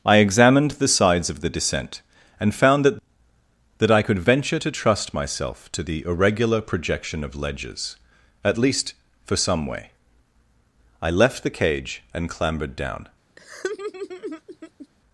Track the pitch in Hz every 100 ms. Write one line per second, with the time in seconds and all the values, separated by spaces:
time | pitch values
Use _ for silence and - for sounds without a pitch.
0 | - 107 104 101 123 135 147 - 139 -
1 | 95 87 80 73 82 78 - 73 62 -
2 | _ _ _ _ 104 - 135 143 139 139
3 | _ _ _ _ _ _ _ _ 107 107
4 | 104 98 85 135 139 160 160 - 117 104
5 | - 76 71 - 65 - - - 87 80
6 | 87 87 123 107 113 113 110 92 76 78
7 | - 82 71 69 71 69 62 - - -
8 | _ _ _ _ 101 113 135 127 - -
9 | _ _ - 95 - 85 69 55 - _
10 | _ _ _ _ _ _ _ _ _ _
11 | 82 87 123 - 147 - 90 71 65 -
12 | _ - 85 - 82 78 76 64 67 50
13 | - _ _ _ - - 381 403 403 370
14 | 392 370 415 311 - 330 330 _ 277 _
15 | _